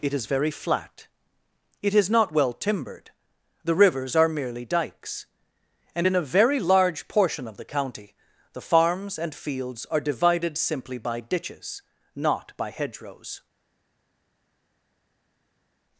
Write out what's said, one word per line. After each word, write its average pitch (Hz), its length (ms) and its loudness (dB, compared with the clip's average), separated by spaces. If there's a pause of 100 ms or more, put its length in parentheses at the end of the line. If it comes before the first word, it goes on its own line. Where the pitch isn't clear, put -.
It 143 140 -2
is 127 100 -2
very 143 260 0
flat; - 560 -4 (760)
it 202 100 0
is 196 160 4
not 214 240 2
well 139 220 2
timbered; 131 560 -6 (540)
the 165 100 0
rivers 139 420 4
are 160 120 6
merely 127 360 -4
dikes; 143 640 -4 (720)
and 175 120 2
in 185 120 2
a 156 120 0
very 233 300 4
large 185 480 2
portion 165 400 0
of 107 80 -10
the 113 100 -12
county 131 480 -6 (380)
the 127 100 -10
farms 180 560 2
and 160 160 -4
fields 127 520 -6
are 156 160 0
divided 156 560 2
simply 131 420 -4
by 120 220 -4
ditches - 600 -6 (320)
not 143 440 -2
by 107 140 -4
hedgerows. 107 720 -10 (2500)